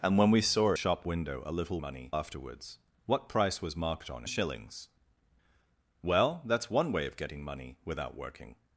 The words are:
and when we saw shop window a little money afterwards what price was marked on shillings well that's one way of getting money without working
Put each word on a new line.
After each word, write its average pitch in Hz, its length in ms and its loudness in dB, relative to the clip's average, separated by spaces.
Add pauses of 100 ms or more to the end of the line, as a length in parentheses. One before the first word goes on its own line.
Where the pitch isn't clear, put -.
and 95 160 4
when 104 140 8
we 110 100 8
saw 107 320 4
shop 90 340 0
window 80 400 -4
a 76 60 -6
little 85 280 -2
money 65 340 -8
afterwards 67 640 -8 (280)
what 127 240 0
price 101 320 2
was 80 140 -6
marked 82 340 -4
on 60 160 -10
shillings 65 640 -6 (1120)
well 120 420 4
that's 117 240 0
one 139 220 2
way 76 160 0
of - 80 -8
getting 71 280 -8
money 65 400 -12
without 73 320 -6
working 64 400 -14 (200)